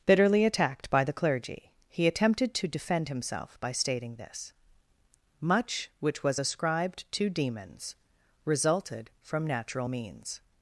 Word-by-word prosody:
Bitterly 200 +2 +8
attacked 175 -11 +1
by 135 0 +5
the 150 - -3
clergy, 145 -8 -2 0.2
he 170 - +1
attempted 220 +7 +3
to 190 - +1
defend 160 0 -2
himself 125 -3 -6
by 125 0 -4
stating 120 -1 -1
this 110 -3 -11 0.9
much 185 +9 +1
which 150 +1 -2
was 140 -1 +1
ascribed 165 +6 -1
to 205 0 +1
demons 125 - -5 0.5
resulted 155 - +1
from 155 0 -3
natural 125 -1 -3
means. 125 -4 -7
150 Hz, 130 wpm, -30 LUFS, 125-180 Hz, 0.9 s, Bitterly